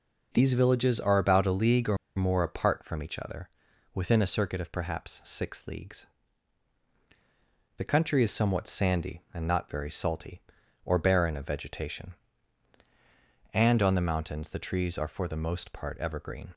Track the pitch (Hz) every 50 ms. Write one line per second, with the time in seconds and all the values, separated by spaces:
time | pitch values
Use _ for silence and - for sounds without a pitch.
0 | _ _ _ _ _ _ _ 113 131 135 127 120 127 127 127 120 127 127 120 110
1 | - 101 101 98 92 98 92 95 95 95 92 95 110 117 120 123 117 107 101 95
2 | _ _ _ 98 95 92 92 92 87 82 _ - - 104 - - - - 85 78
3 | 73 - - - - - - 78 85 _ _ _ _ _ _ _ _ _ _ 95
4 | 90 - 120 110 104 95 - - 101 92 - 90 85 - - 90 85 85 85 85
5 | _ - - - - - - - 92 - - - - - - 85 90 98 - -
6 | - _ _ _ _ _ _ _ _ _ _ _ _ _ _ _ _ _ _ _
7 | _ _ - _ _ _ _ _ _ _ _ _ _ _ _ _ - - - 156
8 | 160 - - 135 117 107 - - 110 101 95 85 - - - - 101 92 92 87
9 | 78 78 - 85 _ _ - 85 82 82 87 87 - _ - 73 73 76 - -
10 | - 87 82 - - - - - _ - _ _ _ _ _ _ _ - 90 87
11 | - 92 92 90 85 82 76 71 69 76 76 71 - 67 - - 78 71 - -
12 | - - - _ _ _ _ _ _ _ _ _ _ _ _ _ _ _ _ _
13 | _ _ _ _ _ _ _ _ _ _ - 101 113 120 120 113 104 95 95 92
14 | 87 85 80 78 78 - 78 76 80 - - 82 - - - 92 90 87 82 -
15 | 76 76 - - 92 82 80 78 80 82 87 87 - - - - - 71 - -
16 | - 80 78 73 - - - - - 90 -